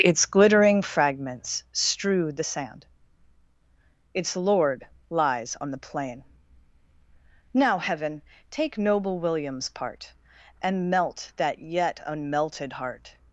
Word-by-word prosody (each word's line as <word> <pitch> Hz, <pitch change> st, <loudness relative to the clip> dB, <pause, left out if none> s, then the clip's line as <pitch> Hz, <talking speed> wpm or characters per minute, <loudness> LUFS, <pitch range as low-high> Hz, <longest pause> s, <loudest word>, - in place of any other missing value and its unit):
Its 175 Hz, -3 st, +7 dB
glittering 205 Hz, 0 st, +7 dB
fragments 135 Hz, -8 st, -1 dB
strew 180 Hz, -, +2 dB
the 160 Hz, +2 st, -5 dB
sand, 160 Hz, -, -6 dB, 1.3 s
Its 185 Hz, -1 st, -2 dB
lord 180 Hz, -8 st, +2 dB, 0.2 s
lies 130 Hz, -8 st, 0 dB
on 145 Hz, 0 st, -7 dB
the 135 Hz, -, -7 dB
plain. 135 Hz, -2 st, -8 dB, 1.3 s
Now, 260 Hz, -7 st, +4 dB
Heaven! 155 Hz, -5 st, -3 dB, 0.3 s
take 305 Hz, -6 st, -3 dB
noble 205 Hz, -3 st, +1 dB
William's 150 Hz, -6 st, -3 dB
part. 65 Hz, -1 st, -10 dB, 0.5 s
And 185 Hz, -1 st, -1 dB
melt 180 Hz, -2 st, -1 dB
that -, -, -1 dB
yet 170 Hz, +1 st, -2 dB
unmelted 150 Hz, -1 st, -3 dB
heart. 125 Hz, -1 st, -10 dB
160 Hz, 110 wpm, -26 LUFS, 140-190 Hz, 1.3 s, Its